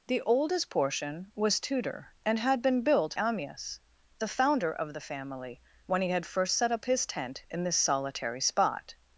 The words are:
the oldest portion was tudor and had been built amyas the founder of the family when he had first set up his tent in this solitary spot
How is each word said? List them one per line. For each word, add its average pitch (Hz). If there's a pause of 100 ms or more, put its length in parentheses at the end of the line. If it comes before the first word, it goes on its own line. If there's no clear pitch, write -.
the 254
oldest 302
portion 151
was 208
tudor - (100)
and 220
had 247
been 254
built 233
amyas 190 (400)
the 220
founder 254
of 151
the 156
family 135 (260)
when 185
he 185
had 180
first 185
set 233
up 226
his 254
tent 135
in 175
this 175
solitary 135
spot - (220)